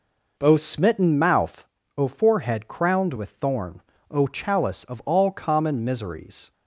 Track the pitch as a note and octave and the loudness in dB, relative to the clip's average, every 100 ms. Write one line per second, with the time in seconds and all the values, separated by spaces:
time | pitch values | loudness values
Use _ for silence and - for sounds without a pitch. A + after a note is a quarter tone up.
0 | _ _ _ _ D3 D#3 - - G3 A3+ | _ _ _ _ 4 4 2 0 2 4
1 | F3 D3 E3+ C#3 E2+ - _ _ _ - | 2 2 2 2 0 -8 _ _ _ -4
2 | C#3 - A3 G#3+ A#2 A2 - - F3 F#3 | -4 2 2 2 -2 -4 -6 -2 0 0
3 | F#3+ A#2+ G2+ _ C#3 B2+ F2+ F#2 _ _ | -2 -4 -10 _ -4 -2 -6 -12 _ _
4 | _ D3 C#3 - - G3+ A2+ F#2 - A#2+ | _ 0 0 -2 -2 0 0 -4 -10 -10
5 | - F3+ G3 F#3 - D#3 D#3 C3+ A#2 B2+ | 0 2 2 -2 -2 0 0 -2 -4 -4
6 | G2+ D#2+ E2+ - - _ | -6 -10 -12 -16 -16 _